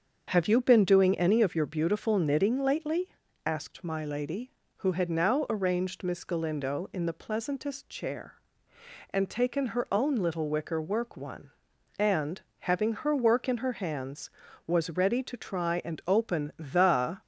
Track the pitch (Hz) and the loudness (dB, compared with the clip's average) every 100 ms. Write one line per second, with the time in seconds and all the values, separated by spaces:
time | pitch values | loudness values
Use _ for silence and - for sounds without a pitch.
0 | _ _ - 180 165 233 247 226 196 196 | _ _ 0 0 4 4 6 6 8 6
1 | 185 - 175 226 196 165 147 160 165 208 | 6 4 4 4 2 0 -2 0 0 0
2 | - 208 151 151 202 254 269 302 302 330 | 0 2 2 2 2 2 0 0 0 -2
3 | 370 _ _ _ - 156 - - 170 160 | -4 _ _ _ -4 -4 -8 -10 -6 -4
4 | 151 147 147 185 254 _ _ _ 190 175 | -4 -4 -4 -6 -8 _ _ _ -2 0
5 | 175 165 180 269 - 214 185 180 185 - | 0 0 2 0 -2 0 0 0 -2 -4
6 | 180 175 - 170 160 151 135 143 196 185 | -6 -6 -4 -2 -2 -2 -2 -4 -6 -4
7 | 170 165 - 220 254 277 285 - _ - | -4 -4 -6 -6 -4 -6 -6 -10 _ -8
8 | 139 135 - - _ _ _ - - - | -6 -6 -12 -20 _ _ _ -20 -20 -20
9 | - 190 190 - 247 277 254 220 - 202 | -6 -4 -2 0 0 0 -2 -4 -2 0
10 | 285 262 175 160 151 151 151 160 156 214 | 0 0 0 -2 -2 -2 -2 -6 -2 -4
11 | 240 - 135 92 - _ _ _ _ - | -4 -10 -10 -10 -14 _ _ _ _ -2
12 | 208 175 147 185 _ _ - 180 214 214 | 2 2 0 -6 _ _ -2 0 0 0
13 | 294 294 226 240 - 240 254 - 175 147 | -2 2 2 2 0 -2 -4 -4 -4 -4
14 | 131 143 - _ - - - 170 160 160 | -6 -10 -16 _ -20 -18 0 0 0 0
15 | 190 247 254 240 - 185 170 175 - 160 | 0 0 -4 -10 -8 -4 -2 -2 -4 -6
16 | - 208 220 165 147 - 143 175 185 135 | 2 2 2 -2 -2 -8 -2 4 4 4
17 | 127 196 | 0 -4